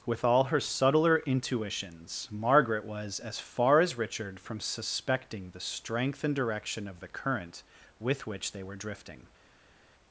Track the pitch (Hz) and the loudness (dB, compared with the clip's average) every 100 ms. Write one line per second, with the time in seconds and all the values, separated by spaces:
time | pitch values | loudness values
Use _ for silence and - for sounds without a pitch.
0 | - 113 123 123 131 151 - - 131 156 | -2 2 4 6 6 2 0 2 4 6
1 | 165 160 147 131 - 120 104 - 95 82 | 4 4 2 0 0 -2 -2 -6 -8 -14
2 | 87 - - 104 110 143 120 107 107 104 | -12 -10 -8 -4 6 6 6 -2 -4 -8
3 | 107 98 117 - - - 123 147 175 120 | -6 -8 -8 -10 -8 2 6 8 6 0
4 | 107 - 101 95 - 110 - - 107 - | -4 -4 -8 -10 -10 -8 -6 -6 -6 -4
5 | - 131 - 104 90 90 - - - 117 | -2 -2 -2 -10 -10 -10 -8 -8 -4 -2
6 | 131 139 151 139 120 107 - - 101 87 | -2 -2 -2 0 -2 -2 -6 -8 -8 -12
7 | 92 - 139 120 87 - - - - _ | -12 -6 -2 -2 -4 -14 -20 -20 -20 _
8 | 117 143 - 98 - 98 95 98 104 98 | -2 -2 -4 -6 -6 -8 -10 -8 -8 -8
9 | - 69 62 _ _ _ _ _ _ _ | -14 -18 -20 _ _ _ _ _ _ _
10 | _ | _